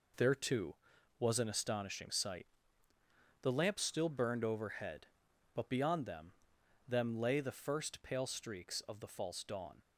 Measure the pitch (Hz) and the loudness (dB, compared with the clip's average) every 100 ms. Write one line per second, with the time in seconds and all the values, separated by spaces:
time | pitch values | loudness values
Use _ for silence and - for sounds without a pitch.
0 | _ - 120 139 - 123 80 - - - | _ 2 4 4 2 0 0 -8 -20 -20
1 | _ _ 120 113 110 101 - 107 98 - | _ _ 2 4 2 0 0 -2 -2 -6
2 | - - 104 90 - _ _ _ _ _ | -4 -4 -2 -6 -10 _ _ _ _ _
3 | _ _ - _ 135 127 180 202 - 156 | _ _ -20 _ 0 4 2 2 0 2
4 | 165 131 120 120 113 110 104 - 98 76 | 2 4 2 4 2 2 -2 -4 -6 -8
5 | - _ _ _ _ - - 127 147 170 | -14 _ _ _ _ -4 0 2 2 2
6 | 107 80 85 - - _ _ _ - 123 | -2 -6 -10 -20 -20 _ _ _ 0 2
7 | 117 113 117 143 131 - - 151 - - | 2 2 2 2 0 -4 -2 -2 -2 -10
8 | - 131 131 - - 95 85 - - 104 | -4 -2 -2 -4 -6 -8 -6 -8 -6 -10
9 | - - 95 - - 101 82 - _ | -10 -4 -4 -4 -6 -6 -6 -12 _